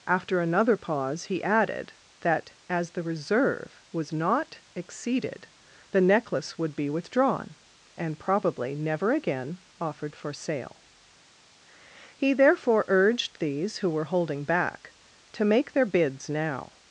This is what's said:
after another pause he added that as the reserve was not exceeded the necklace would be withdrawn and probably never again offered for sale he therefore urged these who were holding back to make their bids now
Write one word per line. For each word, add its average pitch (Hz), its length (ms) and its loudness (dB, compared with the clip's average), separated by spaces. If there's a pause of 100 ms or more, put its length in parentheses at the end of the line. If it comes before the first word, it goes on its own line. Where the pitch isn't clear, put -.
after 180 320 0
another 185 380 2
pause 143 480 -4
he - 180 -4
added 202 500 0 (280)
that - 320 0 (160)
as 175 220 -2
the 175 120 -6
reserve 165 800 -2 (100)
was 160 200 -4
not 180 480 -2 (160)
exceeded - 720 -6 (440)
the 196 100 4
necklace 185 560 2
would 160 180 -4
be 143 140 -2
withdrawn 175 680 -2 (420)
and 160 220 -4
probably 151 560 0
never 156 360 -2
again 156 460 -4 (220)
offered 151 360 -6
for 147 180 -8
sale - 440 -8 (1400)
he 269 180 2
therefore 269 540 4
urged 196 520 2
these 156 380 -4
who 185 120 0
were 156 160 -2
holding 156 380 0
back 165 500 -2 (400)
to 214 120 0
make 214 260 4
their 269 140 2
bids 160 440 0
now 151 440 -4 (160)